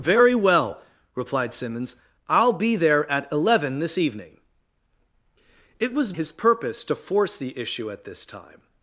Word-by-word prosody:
"Very 230 - +6
well," 195 -7 +3 0.3
replied 125 -1 -4
Simmons, 120 +1 -3 0.3
"I'll 240 +1 +4
be 225 +1 0
there 150 -6 +3
at 140 0 -2
eleven 150 - +2
this 165 +3 0
evening." 110 - -4 1.4
It 235 +3 -2
was 285 -7 +1
his 160 -1 -1
purpose 235 +1 0
to - - -1
force 200 0 0
the 130 -1 -9
issue 115 -2 -5
at 100 - -14
this - - -6
time. - - -16
160 Hz, 150 wpm, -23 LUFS, -, 1.4 s, Very